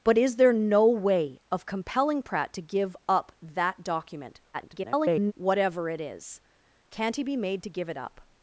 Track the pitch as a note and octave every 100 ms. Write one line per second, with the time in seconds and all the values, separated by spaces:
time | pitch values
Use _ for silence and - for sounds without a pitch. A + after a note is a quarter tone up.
0 | - A3 C4 A#3 B3+ A3+ G#3+ G#3 A3+ A#3
1 | F#3+ F#3 D3 C3 _ F#3 - G3 - B3+
2 | C#4+ D4 - E3+ C#3+ - D#3 G3 G3 F3+
3 | - F#3+ - _ E3 D#3 F3 F#3+ F#3 D#3+
4 | - D#3 B2+ - _ - - - F#3 C#4+
5 | D#4 E3+ G3+ - F#3 G3 G3 E3+ E3 D#3+
6 | D3+ F2+ - - _ _ _ _ _ -
7 | A3+ A#3 C4+ C4+ F#3+ F#3+ G3 F3 E3 C#3+
8 | A#2+ - - _